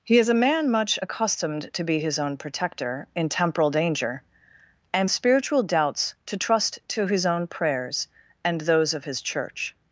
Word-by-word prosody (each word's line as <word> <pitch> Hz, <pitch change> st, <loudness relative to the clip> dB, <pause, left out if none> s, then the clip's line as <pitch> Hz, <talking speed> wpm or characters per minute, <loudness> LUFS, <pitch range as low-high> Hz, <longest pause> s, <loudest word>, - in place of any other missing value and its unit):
He 235 Hz, +1 st, +5 dB
is 235 Hz, -1 st, +5 dB
a -, -, +6 dB
man 270 Hz, +4 st, +3 dB
much 220 Hz, -2 st, +2 dB
accustomed 185 Hz, -7 st, -2 dB
to 175 Hz, -, -3 dB
be 160 Hz, -2 st, +1 dB
his 155 Hz, -1 st, -1 dB
own 145 Hz, -1 st, -3 dB
protector 145 Hz, -3 st, -5 dB
in 165 Hz, -2 st, 0 dB
temporal 165 Hz, -1 st, +2 dB
danger, 150 Hz, -4 st, -1 dB, 0.7 s
and 190 Hz, +1 st, +2 dB
spiritual 260 Hz, +4 st, +3 dB
doubts 155 Hz, -6 st, +1 dB
to 205 Hz, -, -5 dB
trust 225 Hz, +2 st, +2 dB
to 210 Hz, -3 st, -1 dB
his 190 Hz, -2 st, +1 dB
own 170 Hz, 0 st, +1 dB
prayers 140 Hz, -5 st, -2 dB, 0.4 s
and 170 Hz, -2 st, 0 dB
those 160 Hz, -1 st, +3 dB
of 150 Hz, -3 st, -7 dB
his 135 Hz, -5 st, -5 dB
Church." -, -, -4 dB
170 Hz, 170 wpm, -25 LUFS, 150-210 Hz, 0.7 s, a